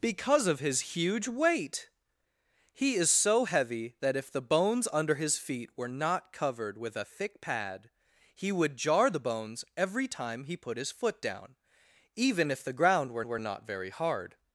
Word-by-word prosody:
Because 265 +4 +3
of 160 -5 +2
his 140 -2 +2
huge 185 - -1
weight! 335 - +1 0.8
He 275 -1 +1
is 165 -3 +6
so 225 +5 +7
heavy 120 - -1
that 135 -1 +1
if 135 0 -5
the 140 - -3
bones 195 - +3
under 155 0 +2
his 150 0 +2
feet 120 -5 -7
were 125 - -5
not 155 +9 -2
covered 115 -8 -3
with 115 0 -8
a - - -4
thick 200 +1 -8
pad, 100 +3 -5 0.4
he 195 +1 -3
would 155 -8 +1
jar 155 - +5
the - - -2
bones 110 0 -5
every 200 +9 0
time 120 - -7
he 175 +4 -6
put - - -8
his - - -3
foot - - -3
down, - - -7 0.6
even 230 - +3
if 135 0 -3
the 130 - -5
ground 160 -2 +4
were 115 -1 -4
were 120 -1 -4
not 105 -3 -7
very 95 0 -6
hard. 165 - -4
155 Hz, 180 wpm, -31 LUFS, 120-200 Hz, 0.8 s, so